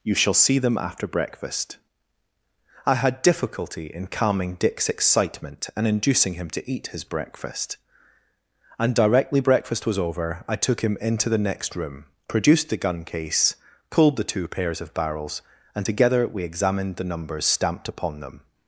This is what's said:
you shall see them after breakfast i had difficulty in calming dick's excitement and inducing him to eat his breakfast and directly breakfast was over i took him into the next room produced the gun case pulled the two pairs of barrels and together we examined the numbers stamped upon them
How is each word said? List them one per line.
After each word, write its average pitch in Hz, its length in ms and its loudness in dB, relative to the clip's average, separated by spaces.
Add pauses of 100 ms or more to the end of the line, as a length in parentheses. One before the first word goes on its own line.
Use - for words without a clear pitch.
you 104 120 2
shall - 180 2
see - 240 4
them 123 220 2
after - 260 -6
breakfast - 720 -6 (1080)
i 131 80 4
had 127 260 2
difficulty 92 640 0
in 87 220 -8
calming 95 480 0
dick's - 340 0
excitement - 880 0
and 110 100 0
inducing 107 480 2
him 85 180 -8
to - 200 -6
eat - 160 -6
his - 160 -8
breakfast - 720 -8 (1000)
and 117 160 0
directly 120 460 4
breakfast - 440 2
was 101 140 0
over 85 480 -4
i 110 80 0
took 120 260 0
him 107 180 0
into 113 300 0
the 110 80 2
next - 380 -2
room 71 300 -8 (220)
produced 147 420 4
the 110 80 0
gun 85 280 -4
case - 500 0 (360)
pulled 151 260 6
the 110 60 -2
two 90 240 -4
pairs 87 340 -2
of 80 140 -12
barrels 78 480 -4 (320)
and 104 100 -4
together 123 460 2
we 95 160 -4
examined 95 500 -2
the 92 160 -4
numbers 80 340 -6
stamped - 440 -2
upon 78 320 -6
them 69 220 -14 (240)